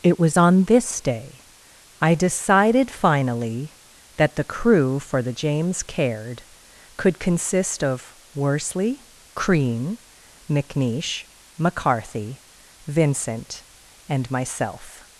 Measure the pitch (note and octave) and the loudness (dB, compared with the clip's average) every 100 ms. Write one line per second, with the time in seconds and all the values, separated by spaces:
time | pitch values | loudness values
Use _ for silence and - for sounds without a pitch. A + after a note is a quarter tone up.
0 | F3 F3 E3 F3+ F3 F#3 F#3 A#3+ - - | 4 4 4 6 6 6 6 4 2 -4
1 | - A#2 - - - - - - - - | -4 -6 -10 -20 -20 -20 -20 -20 -20 -2
2 | D#3 E3 F3 - - G3 G#3+ A#3+ B3+ - | 2 2 2 -2 2 4 6 2 0 0
3 | F3+ C#3+ B2+ A#2 A#2 A#2 D3 - - - | 2 2 0 -2 -4 -6 -10 -14 -20 -20
4 | - - D3+ - - - A#3 G3+ C3 C3+ | -16 0 0 0 -6 -2 4 4 4 -2
5 | - C3+ B2 A2+ D#3 D3 E3+ F#3 - - | -4 -4 -4 -4 -4 -2 -2 -4 -8 -4
6 | C3+ A2 A2+ A#2 - - - - - - | -2 -4 -10 -14 -18 -20 -20 -20 -18 -2
7 | F#3+ - F#3 F3 - F#3 F#3+ - C#3+ B2+ | -2 0 -2 -2 0 -2 -2 -4 -4 -4
8 | - - - C#3 C#3 C#3+ - F#3 G#3 C#4 | -8 -20 -14 -4 -2 -2 -4 -4 -4 -4
9 | - - - - - E3+ B2+ A#2 C#3 A3+ | -14 -20 -12 -6 0 2 2 -2 -6 -8
10 | - - - - - D3 - C#3+ B2+ A#2+ | -14 -20 -20 -20 -2 -2 -2 -2 -2 -2
11 | - - - _ - - E3 - D3+ A#2+ | -6 -10 -14 _ -20 -4 -4 0 0 0
12 | - A#2 G#2 C3 _ - - - - D3 | -4 -10 -10 -14 _ -20 -20 -16 -4 0
13 | D3+ C#3 - A2+ - - - - - - | 2 0 -6 -10 -12 -18 -18 -20 -20 -20
14 | - C#3 B2 C3 B2+ - G#2+ E2 - - | -6 -4 -2 -4 -4 -6 -6 -6 -18 -20
15 | - | -20